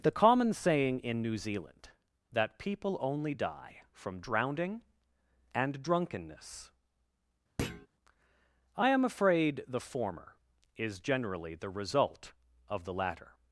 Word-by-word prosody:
The 155 - +6
common 230 +3 +7
saying 135 -9 +3
in 115 -2 -3
New 115 -1 -2
Zealand 105 -4 -7 0.4
that 110 -2 +1
people 200 -1 -3
only 145 +3 -1
die 145 - -6
from 95 - -10
drowning 145 - -1 0.7
and 135 +3 0
drunkenness. 135 - -3 2.0
I 250 - +4
am 265 -1 +6
afraid 170 - +4
the 125 -1 -3
former - - -6 0.4
is 110 -4 -5
generally 95 - -2
the 85 +5 -9
result 100 -1 0 0.3
of 100 -4 -6
the 95 - -6
latter. 90 -2 -4
130 Hz, 115 wpm, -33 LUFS, -, 2.0 s, common